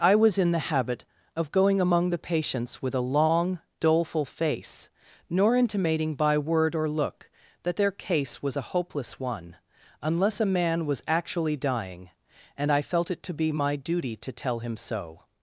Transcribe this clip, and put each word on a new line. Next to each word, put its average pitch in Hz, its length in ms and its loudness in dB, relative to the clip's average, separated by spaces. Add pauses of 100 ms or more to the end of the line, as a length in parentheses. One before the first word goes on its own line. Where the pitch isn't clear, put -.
I 185 140 6
was 214 240 4
in 175 100 4
the 170 80 2
habit 127 480 -2 (300)
of 165 160 -4
going 196 280 4
among 180 300 2
the 170 80 0
patients 151 640 -4
with 131 140 -2
a 131 40 0
long, 160 600 2 (200)
doleful 160 460 2
face, - 640 -6 (400)
nor 202 260 2
intimating 160 600 2
by 151 240 2
word 160 340 2
or 156 160 0
look 151 400 -2 (320)
that 175 160 -2
their 202 160 2
case - 500 -2
was 139 140 -2
a - 160 -6
hopeless 175 480 -4
one, 95 380 -6 (440)
unless 175 380 0
a 220 60 2
man 175 420 0
was 143 180 -2
actually 160 520 -2
dying, 95 540 -4 (460)
and 147 140 -2
I 147 100 2
felt 170 300 -2
it - 140 -6
to 175 80 -8
be 156 180 0
my 147 240 0
duty 143 400 -4
to - 160 -10
tell 120 300 -4
him 117 160 -6
so. 85 480 -8 (180)